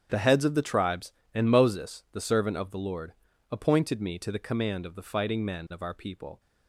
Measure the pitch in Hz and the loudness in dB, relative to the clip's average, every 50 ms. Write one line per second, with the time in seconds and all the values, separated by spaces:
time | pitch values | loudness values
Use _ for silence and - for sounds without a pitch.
0 | _ _ - 104 98 131 135 143 143 151 151 151 143 - - 110 92 90 87 87 | _ _ -4 2 4 4 4 6 4 2 2 0 -2 2 0 2 2 2 -2 -4
1 | - - _ _ _ _ _ 110 113 113 117 123 131 123 101 87 69 - - - | -8 -16 _ _ _ _ _ 0 2 6 8 8 6 6 2 -4 -10 -12 -14 -20
2 | _ _ - 101 - - 113 110 101 107 98 78 98 98 101 95 98 98 92 85 | _ _ -12 -10 -2 2 2 2 2 0 -4 -4 -6 -6 -6 -6 -6 -4 -6 -6
3 | 80 85 - _ _ _ _ _ _ _ 120 104 - - 151 156 151 - 135 107 | -8 -12 -16 _ _ _ _ _ _ _ -10 0 2 4 4 4 4 0 -2 -4
4 | 104 92 85 87 - 104 101 104 - - 120 113 113 107 98 90 87 85 87 95 | -2 -4 -4 -4 -6 -6 -6 -6 -4 -2 -2 0 0 0 -2 -4 -6 -10 -12 -14
5 | 87 - - 104 101 107 113 113 107 101 92 82 82 - 87 90 90 87 85 - | -14 -4 -2 -2 -2 0 -2 -2 -2 -2 -4 -6 -8 -12 -10 -8 -8 -8 -8 -8
6 | - 104 92 _ 71 71 - _ _ _ _ _ _ | -10 -12 -10 _ -12 -14 -14 _ _ _ _ _ _